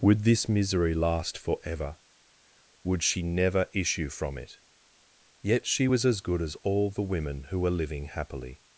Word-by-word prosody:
Would 105 +1 +7
this 115 0 +5
misery 95 -6 +2
last 85 0 0
for - - -2
ever? 80 -1 -6 0.9
Would 90 -2 -1
she 90 - +3
never 90 +2 +1
issue 95 -5 0
from 70 - -5
it? - - -12 0.9
Yet 115 +5 +2
she 130 - +3
was 130 -1 +3
as 120 -6 +3
good 90 -2 -1
as 80 -2 -4
all 100 +1 +2
the 100 +1 -3
women 75 -8 -4
who 95 +1 -3
were 90 0 +2
living 80 -4 -3
happily. 65 -3 -9
90 Hz, 170 wpm, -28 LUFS, 80-100 Hz, 0.9 s, Would